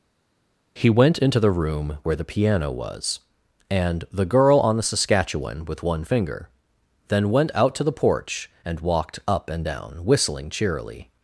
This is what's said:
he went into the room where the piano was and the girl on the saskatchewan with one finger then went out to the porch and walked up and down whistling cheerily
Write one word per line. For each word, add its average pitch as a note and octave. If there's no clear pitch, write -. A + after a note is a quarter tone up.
he A#2+
went B2+
into C3
the G#2+
room D2+
where D#2+
the D#2
piano G2+
was -
and F2
the F#2+
girl C3+
on A2+
the A2
saskatchewan E2
with F2+
one E2
finger F2
then G#2
went C#3+
out C3
to D3
the D3
porch -
and E2+
walked E2
up G2
and D#2+
down C#2+
whistling D#2+
cheerily C2